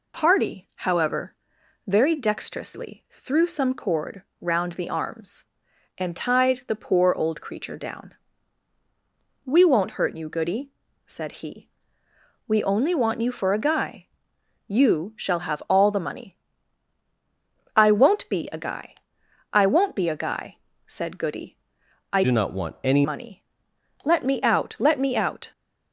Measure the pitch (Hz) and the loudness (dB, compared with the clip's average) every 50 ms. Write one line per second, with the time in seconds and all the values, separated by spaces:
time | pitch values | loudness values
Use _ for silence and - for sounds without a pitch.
0 | _ _ - - - 330 381 359 233 - - 190 _ _ _ - - 196 175 170 | _ _ -8 0 4 4 4 4 2 -2 -6 -12 _ _ _ -6 -2 -2 0 0
1 | 160 151 151 147 - - _ _ _ _ _ _ _ _ _ _ _ 202 180 208 | 0 0 -2 -6 -8 -10 _ _ _ _ _ _ _ _ _ _ _ 0 2 2
2 | 254 330 330 302 220 214 208 - - - - - - - - - - - - _ | 4 2 0 0 0 -2 -2 -2 -6 -8 -8 -6 -6 -6 -6 -6 -8 -12 -14 _
3 | _ _ - - - - 262 320 339 339 - - 269 254 254 - - 202 170 156 | _ _ -20 -20 -8 -2 0 0 2 0 0 -2 0 -2 -2 -2 -2 0 0 0
4 | - - - 185 _ _ _ _ - 175 165 170 175 175 170 - 185 - 160 160 | -2 -6 -12 -14 _ _ _ _ -4 -2 0 0 -2 -4 -6 -6 -6 -4 -4 -4
5 | 135 - - - 202 - - - - _ _ _ _ _ _ _ _ _ _ - | -4 -6 -8 -14 -12 -12 -12 -12 -14 _ _ _ _ _ _ _ _ _ _ -6
6 | 185 175 170 - - 240 247 254 254 262 262 254 _ - 220 - - - 196 180 | -6 -6 -6 -6 -2 0 2 2 2 2 0 -2 _ -6 -6 -6 -2 0 2 4
7 | 180 185 - - 156 160 160 - - - - - - - 151 156 143 117 - - | 4 2 2 2 -2 -2 -4 -6 -10 -12 -10 -10 -10 -10 -10 -8 -8 -10 -10 -12
8 | - 170 - _ _ _ _ _ _ _ _ _ _ _ _ _ _ _ _ _ | -16 -20 -20 _ _ _ _ _ _ _ _ _ _ _ _ _ _ _ _ _
9 | _ _ _ _ _ _ _ _ _ 262 262 349 370 339 277 214 190 - - - | _ _ _ _ _ _ _ _ _ 2 6 6 6 6 6 4 2 0 -2 -2
10 | 175 151 - 160 160 151 - 165 160 160 185 247 285 - _ _ _ _ _ _ | -2 -2 -2 -6 -10 -6 -4 -2 -2 -2 -2 -4 -6 -10 _ _ _ _ _ _
11 | _ - - - 156 151 - - - 151 - - - _ _ _ _ _ _ _ | _ -10 -8 -6 -6 -8 -8 -10 -12 -12 -12 -14 -20 _ _ _ _ _ _ _
12 | _ _ _ _ _ _ _ _ _ - 214 220 - - 196 214 262 330 359 302 | _ _ _ _ _ _ _ _ _ 0 0 2 2 2 0 0 0 0 0 0
13 | 233 220 - - 233 247 247 - 196 190 196 220 226 294 320 269 170 156 - - | 0 0 0 0 -2 -4 -2 -2 0 0 0 2 0 0 0 0 -4 -6 -8 -16
14 | _ _ _ _ _ _ _ _ _ _ _ _ _ _ 196 226 277 247 175 151 | _ _ _ _ _ _ _ _ _ _ _ _ _ _ 2 4 4 4 4 2
15 | 165 220 - - - - 180 170 170 165 151 - - - 190 190 202 208 196 196 | 0 -6 -8 -8 -2 -2 -2 -2 -2 -4 -6 -6 -2 2 4 4 4 4 2 0
16 | 170 147 - - - 190 _ _ _ _ _ _ _ _ _ _ _ _ _ _ | -4 -4 -8 -10 -14 -18 _ _ _ _ _ _ _ _ _ _ _ _ _ _
17 | _ _ _ _ _ _ _ _ _ _ _ _ _ _ _ 220 214 214 214 202 | _ _ _ _ _ _ _ _ _ _ _ _ _ _ _ 4 6 6 6 6
18 | 247 349 415 403 - _ 208 170 - - - 160 - 127 - - - - - - | 6 4 4 2 -2 _ -4 -4 -4 -6 -10 -8 -8 -8 -8 -8 -12 -16 -20 -20
19 | _ _ _ _ _ _ _ _ _ _ - 208 196 196 226 339 403 381 - - | _ _ _ _ _ _ _ _ _ _ 2 4 4 6 4 4 2 2 0 -2
20 | 175 165 156 147 165 143 - - - - - _ _ _ _ _ _ - - - | -2 -2 -2 -4 -4 -6 -6 -6 -8 -12 -18 _ _ _ _ _ _ -8 -4 -4
21 | 170 165 170 170 165 151 151 - - 196 _ _ _ _ _ _ _ _ _ _ | -4 -6 -4 -4 -4 -4 -4 -6 -12 -12 _ _ _ _ _ _ _ _ _ _
22 | _ _ - 196 190 127 123 113 101 71 - 95 87 80 - _ - 127 135 143 | _ _ 0 2 2 4 4 2 2 0 -2 -4 -4 -4 -6 _ 0 2 2 2
23 | 143 - 143 - - - 185 _ _ _ _ _ _ _ _ _ _ _ _ _ | 2 0 -2 -8 -12 -16 -18 _ _ _ _ _ _ _ _ _ _ _ _ _
24 | - 277 349 - - 254 277 - - 240 202 165 - - - - 226 294 - - | 0 0 0 2 2 -2 -2 0 2 2 2 2 0 -4 -6 0 2 2 2 2
25 | 269 269 254 220 190 160 - - - - _ _ _ _ _ _ _ _ | -2 -2 0 -2 -2 -2 -4 -8 -16 -18 _ _ _ _ _ _ _ _